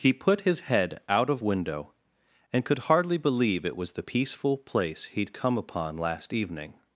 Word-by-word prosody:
He 135 -1 +7
put 200 +6 +3
his 180 -4 +2
head - - +1
out 120 +7 +4
of 135 -6 0
window, 90 -8 -2 0.6
and 125 +1 +3
could 135 -1 -1
hardly 175 +2 +5
believe 125 - +2
it - - -2
was 90 -1 -6
the - - -6
peaceful 135 +2 -1
place 85 -11 -2
he'd 100 -2 -4
come 125 -1 0
upon 80 -6 -5
last 85 +5 -3
evening. 85 -9 -4
120 Hz, 180 wpm, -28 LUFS, 85-140 Hz, 0.6 s, He